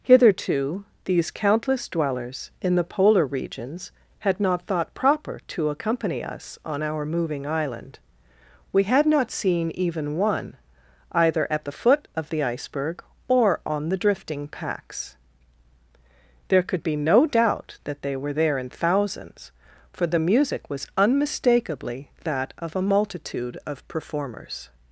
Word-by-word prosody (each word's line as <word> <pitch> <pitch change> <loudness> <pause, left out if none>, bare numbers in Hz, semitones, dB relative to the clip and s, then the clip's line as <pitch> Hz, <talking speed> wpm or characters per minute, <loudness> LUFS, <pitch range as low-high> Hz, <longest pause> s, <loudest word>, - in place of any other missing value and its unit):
Hitherto 200 - +5 0.2
these 175 -3 +2
countless 230 +5 +1
dwellers 130 -5 -3
in 180 -1 +1
the 175 - +3
polar 190 0 +4
regions 140 +5 -7 0.3
had 195 -1 0
not 180 -3 +1
thought 175 -4 -2
proper 295 +3 +1
to 155 -4 -1
accompany 220 +11 -2
us - - -9
on 150 -2 -4
our 155 0 -2
moving 155 -3 -2
island; 150 -5 -4 0.7
we 195 0 +4
had 260 +8 +4
not 300 -6 +4
seen 170 -4 0
even 160 -4 -2
one, 210 +2 0 0.6
either 165 -2 +3
at 150 0 -1
the 145 - -6
foot 275 - +3
of 160 -2 -4
the 155 -2 -1
iceberg 140 +5 -4 0.2
or 235 -9 +4
on 150 +1 -2
the 190 - +1
drifting 165 -7 -1
packs. 65 - -7 1.3
There 185 -1 +5
could 185 -2 -3
be 155 -2 0
no 170 - +5
doubt 230 -5 +1
that 145 0 -7
they 140 -1 -3
were 145 +2 -4
there 155 -1 +2
in 130 -1 -5
thousands, 190 +8 -1 0.4
for 175 - -1
the 170 0 +1
music 220 - +2
was 140 -1 -5
unmistakably 225 - +2
that 135 -5 -3
of 165 +1 -7
a 185 - 0
multitude 195 -11 -1
of 145 -3 -8
performers. 145 - -7
170 Hz, 140 wpm, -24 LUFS, 145-205 Hz, 1.3 s, Hitherto